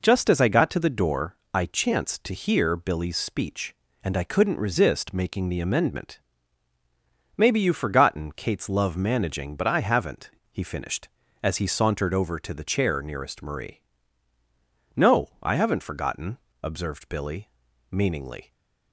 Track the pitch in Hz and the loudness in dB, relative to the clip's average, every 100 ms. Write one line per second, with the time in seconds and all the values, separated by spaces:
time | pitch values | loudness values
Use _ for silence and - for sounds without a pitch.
0 | - 240 - 143 120 107 156 175 160 110 | 6 4 4 4 6 6 4 2 0 2
1 | 85 69 80 _ _ 92 90 - 240 113 | 0 0 -4 _ _ -2 -2 -2 -2 -2
2 | - - - 92 - 208 82 85 92 82 | -2 -8 -8 -6 0 2 2 0 -2 -2
3 | 87 85 - - 107 - - _ _ _ | -2 -4 -6 -4 -4 -6 -14 _ _ _
4 | 98 92 85 - 202 - 104 87 196 80 | -2 -2 0 2 2 2 -2 4 2 2
5 | - 92 90 98 90 87 87 131 165 71 | -4 -4 -2 -2 -2 0 0 0 0 -4
6 | - - _ _ _ _ _ _ _ _ | -14 -20 _ _ _ _ _ _ _ _
7 | _ _ _ - 226 220 185 156 113 123 | _ _ _ 2 4 6 2 2 2 6
8 | 139 - 76 - - 101 - 98 98 85 | 4 2 -10 -6 -4 -4 0 0 0 0
9 | 98 123 85 76 69 73 95 160 104 120 | 0 0 -2 -4 -10 -4 -2 -2 2 0
10 | 85 58 - _ _ - 90 71 - - | 0 -12 -18 _ _ -8 -6 -8 -8 -10
11 | - _ _ _ 104 - 95 - 110 104 | -10 _ _ _ -2 0 -2 2 2 2
12 | 92 95 85 82 - 76 76 - 123 71 | 0 0 -2 -6 -6 -10 -4 0 0 0
13 | 73 71 69 - 73 71 50 - _ _ | -4 -8 -8 -10 -8 -8 -10 -16 _ _
14 | _ _ _ _ _ _ _ _ _ - | _ _ _ _ _ _ _ _ _ 2
15 | 262 254 - _ - 117 220 123 - 73 | 4 4 0 _ -4 0 0 -2 -4 -4
16 | 67 - 85 123 _ _ 80 80 85 73 | -4 -4 -8 -8 _ _ -8 -6 -8 -8
17 | - 78 71 82 - _ _ _ _ 95 | -8 -6 -6 -8 -12 _ _ _ _ 0
18 | 101 78 65 57 - _ _ _ _ | 0 0 -8 -12 -16 _ _ _ _